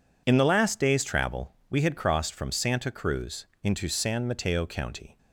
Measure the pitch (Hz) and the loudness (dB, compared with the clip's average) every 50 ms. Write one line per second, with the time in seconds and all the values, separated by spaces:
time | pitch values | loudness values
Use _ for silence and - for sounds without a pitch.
0 | _ _ _ _ _ 120 123 131 135 151 180 208 226 202 - - 143 135 135 135 | _ _ _ _ _ 4 6 6 6 6 6 4 4 2 0 0 2 2 2 0
1 | - - - 73 65 64 64 64 67 - _ _ _ _ - 143 147 165 147 - | 0 -2 -2 -2 -2 -2 -4 -6 -8 -8 _ _ _ _ -2 0 0 0 -2 0
2 | - 95 80 80 78 - - - - 65 - - - 120 123 123 - 131 - - | 2 2 2 2 0 -4 -6 -6 -6 -4 -4 -2 0 0 0 0 -2 -6 -8 -2
3 | - 87 69 65 62 60 - - - _ _ _ - 101 101 - - 80 - - | -2 -2 -2 -2 -4 -8 -10 -12 -14 _ _ _ 0 0 0 0 -2 -4 -2 -2
4 | - 113 113 120 123 123 120 - - 92 87 85 85 82 - - 67 60 - - | -2 -2 -2 -2 -2 -4 -4 -2 -2 0 0 0 0 -2 -4 -6 -6 -6 -8 -12
5 | - - - _ _ _ | -16 -18 -20 _ _ _